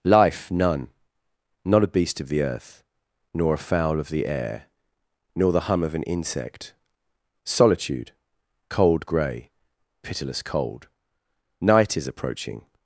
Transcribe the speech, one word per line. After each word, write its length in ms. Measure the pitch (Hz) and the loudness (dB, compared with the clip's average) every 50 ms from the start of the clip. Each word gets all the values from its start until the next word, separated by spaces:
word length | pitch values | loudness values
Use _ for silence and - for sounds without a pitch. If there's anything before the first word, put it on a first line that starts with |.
| _ | _
Life 460 | 90 104 107 104 82 - - - - | 6 6 8 6 4 2 -4 -10 -4
none; 380 | 92 87 90 90 80 69 62 - _ _ _ _ _ _ _ _ _ _ _ _ _ _ _ | 0 0 2 2 0 -2 -6 -12 _ _ _ _ _ _ _ _ _ _ _ _ _ _ _
not 200 | 92 104 107 107 | 2 4 4 4
a 40 | |
beast 320 | 90 - 92 85 - - - | 4 2 0 0 0 -4 -8
of 100 | 71 67 | -6 -4
the 120 | 73 76 | -2 -2
earth, 420 | 71 67 60 58 - - - - _ _ _ _ _ _ _ _ _ _ - | -2 -2 -4 -8 -12 -18 -20 -20 _ _ _ _ _ _ _ _ _ _ -4
nor 180 | 82 85 80 78 | -2 0 0 0
a 100 | 76 - | -2 -2
fowl 360 | - 92 85 82 80 80 78 | -2 -2 0 0 0 -2 -2
of 100 | 73 - | -4 -4
the 160 | 78 76 - | -4 -4 -4
air, 380 | - 73 67 60 53 55 58 - _ _ _ _ _ _ _ _ _ _ _ _ _ _ | -4 -4 -6 -6 -8 -10 -12 -16 _ _ _ _ _ _ _ _ _ _ _ _ _ _
nor 160 | 85 95 92 | 0 0 2
the 180 | 82 85 - - | 2 0 0 0
hum 140 | 98 87 85 | -2 -2 -2
of 100 | 78 78 | -4 -4
an 80 | 80 65 | -6 -4
insect. 720 | - 87 87 80 - - 69 60 - - - - - _ _ _ _ _ _ _ _ _ _ _ _ _ _ _ | -4 -4 -4 -4 -6 -8 -8 -8 -10 -14 -16 -20 -20 _ _ _ _ _ _ _ _ _ _ _ _ _ _ _
Solitude. 640 | - - - 123 113 90 - - - 69 62 58 - _ _ _ _ _ _ _ _ _ _ _ | -8 2 4 6 6 6 2 -2 -8 -8 -8 -8 -14 _ _ _ _ _ _ _ _ _ _ _
Cold 380 | _ - - 98 85 85 78 - | _ 0 4 4 4 4 2 -2
grey, 460 | - 82 80 76 69 60 58 60 _ _ _ _ _ _ _ _ _ _ _ | -2 -2 -2 -2 -2 -6 -10 -14 _ _ _ _ _ _ _ _ _ _ _
pitiless 400 | - - 73 - 69 67 65 - | -14 -12 -10 -8 -8 -8 -10 -10
cold. 460 | - - - 73 65 55 53 65 - _ _ _ _ _ _ _ _ _ _ _ _ _ _ _ | -10 -4 -4 -4 -4 -4 -8 -14 -20 _ _ _ _ _ _ _ _ _ _ _ _ _ _ _
Night 340 | - 101 110 110 107 - - | 2 6 6 6 4 4 -2
is 100 | 82 69 | -6 -6
approaching. 560 | 65 - - - 65 58 - - 58 53 55 - _ _ _ _ | -8 -8 -8 -8 -8 -8 -8 -10 -12 -12 -12 -16 _ _ _ _